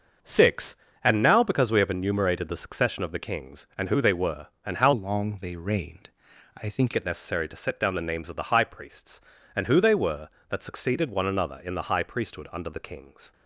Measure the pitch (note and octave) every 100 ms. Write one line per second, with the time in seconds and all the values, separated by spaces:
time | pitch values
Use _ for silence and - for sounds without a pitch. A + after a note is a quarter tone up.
0 | _ _ - - C3+ - - - _ _
1 | B2 A2 B2+ G#3+ A#3 - A#2 A2 G2 F#2
2 | F#2+ G2+ F#2+ F2+ E2 E2+ - - B2 -
3 | F2 E2+ - E2+ C2 D2 - - F#2+ -
4 | A#2 F2 F2+ C#2+ D2+ _ - F2 C3+ B2
5 | F#2+ G#2 G#2 G2+ F#2 F2 F2 G#2 D#2 -
6 | - _ _ - _ - G#2+ - B2+ A2
7 | F#2 E2+ - F2 D#2+ - - - G#2 F2+
8 | E2 E2 E2 E2+ - A#2 A#2 - C#2+ -
9 | - - _ - _ - F#2+ D3 A3 G#3
10 | F#2 D2+ D2+ _ _ G2 - - C3 B2+
11 | D3+ F#2+ F#2+ G2 E2 C2+ F2+ F2+ - F#2
12 | E2+ - A2 - D#2 E2+ D#2+ D#2 - C#2+
13 | C#2 - - _